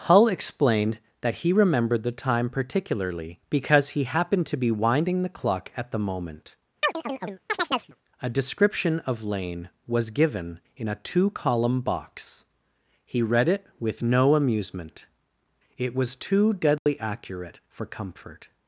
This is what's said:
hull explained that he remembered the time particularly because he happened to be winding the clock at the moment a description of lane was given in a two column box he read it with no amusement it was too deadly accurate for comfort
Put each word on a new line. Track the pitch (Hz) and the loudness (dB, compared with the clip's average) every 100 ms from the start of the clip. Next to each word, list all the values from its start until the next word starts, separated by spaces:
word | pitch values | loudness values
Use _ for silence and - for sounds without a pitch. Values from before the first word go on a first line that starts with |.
hull | - 185 233 | 8 8 8
explained | 190 - - 135 110 107 110 _ _ | 2 -6 2 4 4 0 -2 _ _
that | 120 | -4
he | 110 170 | 0 2
remembered | 190 196 135 117 117 | 4 4 4 2 0
the | 117 | -2
time | 120 135 120 120 | -4 -2 0 0
particularly | 135 131 196 - 113 92 87 80 87 _ | -4 -4 -4 -4 -4 -4 -4 -10 -14 _
because | 143 - 147 143 | -4 4 2 2
he | 147 | -4
happened | 127 156 175 185 165 | -2 -2 0 -2 -2
to | 135 | -2
be | 120 | 0
winding | 107 113 131 170 180 | 2 2 2 0 -2
the | 180 - | -4 -4
clock | 117 92 - - | -2 -2 -6 -12
at | 123 | -6
the | 110 | -4
moment | 101 92 85 78 - _ _ _ 605 320 330 269 220 190 - - - 254 - 143 _ _ | -4 -4 -8 -12 -20 _ _ _ -4 -4 -8 -8 -10 -12 -8 -6 -2 -4 -6 -20 _ _
a | 127 | -4
description | 120 127 - 202 - 170 160 - | -4 -4 0 0 2 -2 -2 -4
of | 113 | -4
lane | 107 98 90 87 85 _ - | -4 -4 -4 -8 -12 _ -2
was | 117 110 | -2 0
given | 110 156 101 85 85 _ - | 0 0 0 -8 -12 _ -8
in | 110 | -6
a | 104 | -6
two | - 180 196 | -2 0 0
column | - 143 120 120 127 | 0 -2 2 2 0
box | 123 87 73 - - - _ _ _ _ _ _ _ | -2 -4 -6 -18 -18 -20 _ _ _ _ _ _ _
he | 123 | -2
read | 113 117 135 | 2 4 4
it | 196 _ _ | 0 _ _
with | 113 104 | -4 -2
no | 120 123 135 151 | 2 4 6 4
amusement | 139 110 98 92 80 - - _ _ _ _ _ _ - | 2 0 -2 -8 -12 -16 -20 _ _ _ _ _ _ -8
it | 127 123 | -4 -2
was | 127 | -4
too | - - 196 214 | -4 0 2 2
deadly | 190 151 147 147 147 | 2 0 2 0 0
accurate | 110 104 - 92 87 - _ | -6 -6 -8 -10 -10 -14 _
for | - 107 | -12 -10
comfort | - 98 - 85 78 - _ | -8 -10 -10 -18 -20 -20 _